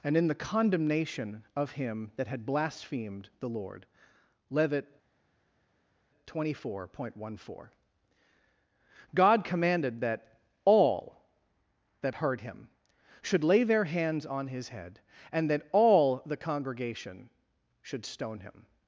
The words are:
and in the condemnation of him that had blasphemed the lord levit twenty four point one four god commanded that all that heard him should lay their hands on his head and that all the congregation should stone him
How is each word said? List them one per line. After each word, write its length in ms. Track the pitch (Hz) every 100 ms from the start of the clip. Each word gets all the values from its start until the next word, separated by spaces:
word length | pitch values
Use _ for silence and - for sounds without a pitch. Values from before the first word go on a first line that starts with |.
and 140 | 147 160
in 100 | 170
the 80 |
condemnation 1080 | 151 - 214 220 180 156 156 160 - 107 107 -
of 160 | - 143
him 400 | 139 127 110 107
that 120 | - 123
had 180 | 127
blasphemed 840 | 110 143 156 - - 135 110 98 98 _
the 100 | 123
lord 360 | 113 95 98 - _ _ _ _ _ _
levit 380 | 139 156 143 - _ _ _ _ _ _ _ _ _ _ _ _ _ -
twenty 380 | 160 156 143
four 240 | 120 98 90
point 300 | - 120 107
one 180 | 107 104
four 340 | - 92 - _ _ _ _ _ _ _ _ _ _ _ _ - -
god 300 | 165 190 226
commanded 560 | - 180 170 175 135 117
that 400 | 120 110 - _ _ _
all 580 | - 214 143 92 - - _ _ _ _ _ _ _ _
that 160 | 135 -
heard 240 | 151 127
him 300 | 117 98 113 _ _ _ _ -
should 220 | - 175
lay 200 | 151 208
their 200 | 233 220
hands 420 | 175 170 160 156 143
on 220 | 135 135
his 220 | 127 120
head 320 | 113 90 95 _ - -
and 160 | 165 156
that 180 | 147 -
all 480 | 202 226 190 139 127 147
the 120 | 147
congregation 880 | 165 147 135 123 120 110 98 95 110 _ _ _ _ _
should 240 | - 131 -
stone 340 | - 117 107
him 260 | 95 - - _